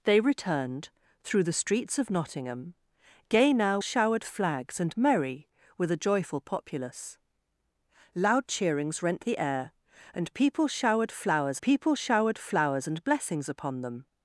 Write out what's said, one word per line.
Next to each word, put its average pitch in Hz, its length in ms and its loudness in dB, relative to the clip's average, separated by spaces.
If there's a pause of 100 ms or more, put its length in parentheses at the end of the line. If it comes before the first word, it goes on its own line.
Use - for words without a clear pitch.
They 214 160 6
returned 151 680 0 (340)
through 202 200 2
the 165 100 0
streets - 460 -2
of 269 100 -2
Nottingham, 143 680 -4 (540)
gay 269 240 6
now 202 260 2
showered 220 460 0
flags 147 540 -4
and 170 160 -2
merry 160 520 2 (300)
with 175 120 0
a 170 60 2
joyful 190 440 0
populace. - 800 -8 (960)
Loud 208 340 2
cheerings 151 540 -2
rent 175 200 -2
the 233 160 -4
air, 139 340 -2 (420)
and 170 200 -4
people 285 340 2
showered 220 440 0
flowers 143 500 0
people 285 340 2
showered 220 440 0
flowers 143 480 0
and 160 180 -4
blessings 180 440 -2
upon 135 340 -6
them. 123 240 -10 (180)